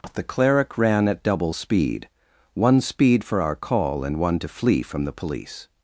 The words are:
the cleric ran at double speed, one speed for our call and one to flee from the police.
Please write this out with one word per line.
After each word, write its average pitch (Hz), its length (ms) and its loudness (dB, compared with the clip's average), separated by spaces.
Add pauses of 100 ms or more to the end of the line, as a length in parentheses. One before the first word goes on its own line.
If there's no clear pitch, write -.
(120)
the 95 100 -6
cleric 135 540 0
ran 107 300 4
at 98 160 -2
double 87 300 0
speed, 71 580 -2 (440)
one 123 280 4
speed 120 420 2
for 98 180 -2
our 76 140 -2
call 73 480 -2
and 73 140 -4
one 85 220 0
to 78 80 -6
flee 95 340 0
from 71 240 -4
the 71 80 -6
police. - 560 -10 (140)